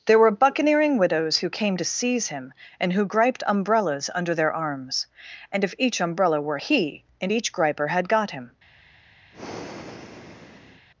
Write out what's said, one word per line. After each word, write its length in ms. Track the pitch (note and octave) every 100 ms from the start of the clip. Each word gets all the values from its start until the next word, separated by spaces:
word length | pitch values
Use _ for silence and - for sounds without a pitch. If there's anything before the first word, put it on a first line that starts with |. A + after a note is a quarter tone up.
| -
There 100 | A3
were 140 | A3
buccaneering 640 | G#3 C#4 C#4 D4 D4+ D4+ C4
widows 400 | F3 D#3+ D#3+ -
who 140 | F3+
came 260 | - G#3 F3+
to 80 |
seize 440 | D#3+ - B3 B3 -
him, 260 | C#3+ C3 - - -
and 120 | F#3
who 140 | F#3
griped 380 | G3 G#3 A#3+ B3
umbrellas 640 | - G3+ F#3 A3+ F#3 C#3+ -
under 180 | F3+ F3
their 180 | E3 D#3
arms, 540 | D#3+ D#3 C#3 B2+ - - - - - -
and 120 | G3+
if 120 | G3 -
each 240 | B3+ -
umbrella 400 | F3 E3+ F#3 D3+
were 160 | D3
he, 480 | C#3+ - C#4+ D3+ - _ _
and 120 | F#3
each 200 | A3 -
griper 380 | - D#3 C#3+ D3
had 180 | F3+ F3+
got 260 | A3 G#3
him. 220 | C#3 A#2+ _ _ - - - _ _ - - - - - - - - - - - - - - - - _ _